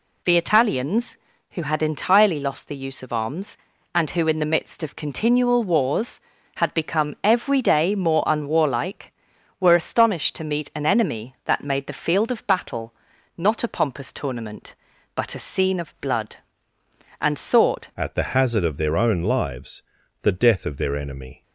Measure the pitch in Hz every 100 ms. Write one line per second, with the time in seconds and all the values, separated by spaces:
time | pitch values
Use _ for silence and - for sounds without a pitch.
0 | _ _ - 170 - 214 240 131 135 214
1 | - - _ _ _ - 143 151 156 151
2 | - 202 214 156 139 139 - 143 135 -
3 | 127 117 113 156 202 - _ _ _ 175
4 | 156 180 160 156 151 156 - - 156 -
5 | 151 - 233 247 247 240 202 160 131 160
6 | 240 - _ _ _ - 165 - 156 160
7 | 151 - 202 233 269 277 226 151 170 202
8 | 175 160 - 151 143 160 151 120 160 -
9 | - _ _ _ _ _ 180 170 - -
10 | 226 170 - - 160 151 147 151 147 226
11 | 185 113 120 _ - - 143 139 139 135
12 | - 180 220 240 - 185 - 120 113 _
13 | _ _ _ - 180 220 - - 143 -
14 | 135 - 143 123 110 107 - - _ _
15 | _ - 110 143 - - 190 185 160 _
16 | 139 120 107 - _ _ _ _ _ _
17 | _ - 156 147 - 240 165 101 - -
18 | 78 - 80 131 131 113 85 71 78 80
19 | 117 92 90 127 78 64 65 - _ _
20 | _ _ 104 90 120 101 85 69 73 71
21 | 71 67 65 - _